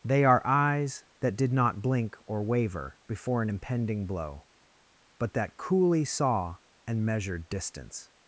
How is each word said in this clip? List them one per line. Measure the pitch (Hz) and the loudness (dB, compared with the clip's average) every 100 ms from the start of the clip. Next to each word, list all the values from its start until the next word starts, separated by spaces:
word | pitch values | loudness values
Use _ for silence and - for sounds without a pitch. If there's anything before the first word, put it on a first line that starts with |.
They | 113 139 | 2 4
are | 135 123 | 6 6
eyes | 123 139 143 143 143 - - _ | 4 2 2 0 -2 -6 -18 _
that | 127 | -2
did | 104 131 | 0 0
not | 131 120 101 | 4 2 2
blink | 123 127 110 - | 0 0 -2 -8
or | - 107 | -6 -4
waver | 104 120 110 87 69 - - | 0 2 0 -2 -8 -14 -10
before | 107 - 123 | -6 -2 0
an | 107 | 0
impending | 101 - 123 113 104 95 | -4 -4 -2 -2 -2 -4
blow, | 92 76 71 _ _ _ _ _ _ _ _ | -4 -6 -10 _ _ _ _ _ _ _ _
but | 117 | -4
that | 123 101 - | -2 -4 -6
coolly | - 185 180 165 | 0 2 4 2
saw | 147 - 139 110 87 85 _ _ - | 0 0 0 0 -2 -10 _ _ -4
and | 113 | -2
measured | 110 110 98 87 82 | 0 -2 -2 -6 -6
distance. | 98 - - 58 - - _ | -8 -8 -12 -14 -16 -18 _